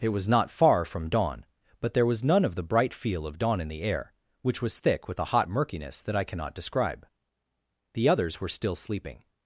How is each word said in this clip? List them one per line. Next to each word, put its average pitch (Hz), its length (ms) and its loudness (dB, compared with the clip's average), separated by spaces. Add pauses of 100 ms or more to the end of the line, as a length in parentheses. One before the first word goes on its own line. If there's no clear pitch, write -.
It 113 80 0
was 101 180 0
not 113 220 4
far 123 340 6
from 82 260 -6
dawn, 80 360 -2 (340)
but - 140 -4
there 120 140 4
was 117 160 0
none 175 200 4
of 98 120 -2
the 82 140 -6
bright 117 220 2
feel 85 360 -4
of 76 100 -8
dawn 110 240 0
in 80 60 -4
the 78 160 -6
air, 92 300 -4 (280)
which 127 180 -2
was 117 200 -2
thick - 280 0
with - 120 -6
a 85 60 0
hot 117 220 2
murkiness 85 540 -4
that 104 140 -4
I 98 80 0
cannot 80 320 -6
describe. 92 500 -4 (880)
The 117 160 2
others 98 320 0
were 92 80 -4
still 95 260 -2
sleeping. 82 480 -4 (220)